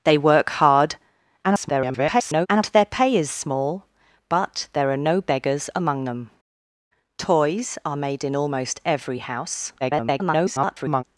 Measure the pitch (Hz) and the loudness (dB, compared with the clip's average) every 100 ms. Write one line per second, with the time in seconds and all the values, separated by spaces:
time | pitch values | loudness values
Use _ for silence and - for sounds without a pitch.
0 | - 151 151 151 - - 151 139 151 - | 4 4 6 4 2 2 6 6 2 -2
1 | _ _ _ _ 190 202 - 139 127 123 | _ _ _ _ -2 -2 0 0 0 -2
2 | 143 247 - 156 180 208 208 214 202 - | 0 0 0 -2 2 0 4 2 2 2
3 | 262 226 143 - 151 135 139 185 _ _ | 2 2 0 -6 -4 -2 -2 -4 _ _
4 | _ _ _ 175 196 - - 147 139 135 | _ _ _ -2 -2 -6 -6 -2 0 0
5 | 151 180 185 135 135 143 - - 165 139 | 0 0 0 -2 0 -2 -4 -4 -2 -2
6 | 131 120 117 _ _ _ _ _ _ _ | -4 -8 -12 _ _ _ _ _ _ _
7 | _ - - 160 147 196 247 - 160 143 | _ -10 0 2 2 0 -8 -8 -6 -4
8 | 143 139 139 139 147 135 127 - 175 143 | -4 -4 -2 -2 -2 -4 -6 -6 -4 -4
9 | - 120 - 120 135 - - _ 131 147 | -4 -8 -6 -8 -8 -10 -12 _ -2 -2
10 | 117 139 185 151 180 - 196 - - 135 | -2 -2 0 0 0 -2 -4 -4 -2 -2
11 | 123 | -4